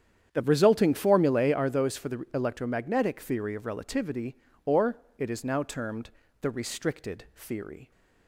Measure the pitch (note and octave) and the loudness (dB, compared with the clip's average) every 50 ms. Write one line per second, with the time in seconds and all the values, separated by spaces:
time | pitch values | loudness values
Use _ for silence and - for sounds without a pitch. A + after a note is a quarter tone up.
0 | _ _ _ _ _ _ _ - B2+ C3+ D3+ C#3 F3+ A3 A3 - G3+ D#3+ C#3 - | _ _ _ _ _ _ _ -2 2 2 4 6 6 6 6 6 4 2 2 2
1 | - G3 G3+ F#3+ E3 C#3+ C3 A#2 B2+ C#3 D3 C#3 C3+ C3+ B2+ C#3 C3+ C3+ - - | 4 4 6 6 6 6 4 4 4 4 2 2 0 0 0 0 0 0 -2 -6
2 | - C3 B2 A#2+ - _ - C3+ B2 B2 A#2+ - B2+ A#2+ A#2+ A#2 A#2 D3+ A3 C4 | -8 -8 -8 -8 -8 _ -4 -2 -2 -2 -2 -4 -4 -4 -4 -4 -4 -2 0 0
3 | A#3 F3+ - - - - C3 A2+ G#2 G#2 G#2 G#2+ A#2 A#2 G2+ A2 A2+ - - C4+ | 0 0 -4 -6 -6 -4 -4 -2 -2 -4 -6 -6 -6 -6 -6 -6 -8 -6 -6 -4
4 | A#3+ D#3+ B2+ B2 A#2 B2+ - _ _ _ _ _ _ C#3+ C#3+ E3 G#3+ A#3+ A#3 - | -4 -4 -6 -6 -6 -8 -10 _ _ _ _ _ _ 2 2 4 4 2 -2 -8
5 | _ _ _ _ C#3 A2+ A#2 A2 - B2+ C3 C#3+ D3 - - C3+ A#2 A2 A2 A2 | _ _ _ _ -4 -4 -4 -6 -4 -4 -4 -4 -4 -6 -8 -8 -8 -6 -8 -10
6 | A#2 - _ _ _ _ _ _ - C#3 A#2+ B2+ A#2 - - - - E3 - - | -10 -14 _ _ _ _ _ _ -6 -4 -4 -4 -8 -8 -10 -4 -6 -6 -6 -6
7 | - G#2 F2 - - - _ - - - A#2 G#2 - G#1 - - B2+ _ _ _ | -10 -12 -12 -12 -14 -20 _ -20 -10 -8 -8 -8 -8 -10 -14 -16 -18 _ _ _
8 | _ _ _ _ _ | _ _ _ _ _